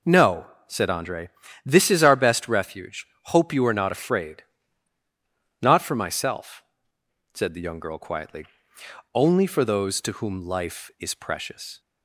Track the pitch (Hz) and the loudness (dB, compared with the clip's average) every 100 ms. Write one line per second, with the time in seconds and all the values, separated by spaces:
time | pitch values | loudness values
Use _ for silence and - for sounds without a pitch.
0 | 170 180 117 85 - _ _ - 95 87 | 6 6 6 2 -12 _ _ -2 -2 -2
1 | 82 85 85 _ - - 135 165 - 180 | -6 -10 -12 _ -20 -16 2 4 4 6
2 | 151 135 127 117 - 107 95 95 87 - | 6 6 4 2 -2 -2 -2 -12 -16 -18
3 | - _ - 170 165 139 123 104 98 90 | -20 _ 2 2 2 0 0 0 -2 -6
4 | - 113 78 78 _ _ _ _ _ _ | -4 -4 -4 -14 _ _ _ _ _ _
5 | _ _ _ _ _ _ 123 165 - 127 | _ _ _ _ _ _ 4 4 2 -4
6 | 90 - 135 110 - - _ _ _ _ | -4 -4 -4 -6 -14 -20 _ _ _ _
7 | _ _ _ - 92 82 85 82 82 78 | _ _ _ -6 -6 -6 -10 -10 -12 -12
8 | - 80 78 80 76 _ _ - - - | -8 -8 -8 -16 -18 _ _ -20 -20 -20
9 | _ 117 156 180 190 - 117 104 98 - | _ 2 4 4 2 0 0 0 -2 -4
10 | - - 110 95 87 92 85 - - _ | -6 -6 -6 -6 -6 -6 -6 -10 -20 _
11 | 80 - - 76 - - - - _ _ | -12 -10 -8 -8 -10 -14 -18 -20 _ _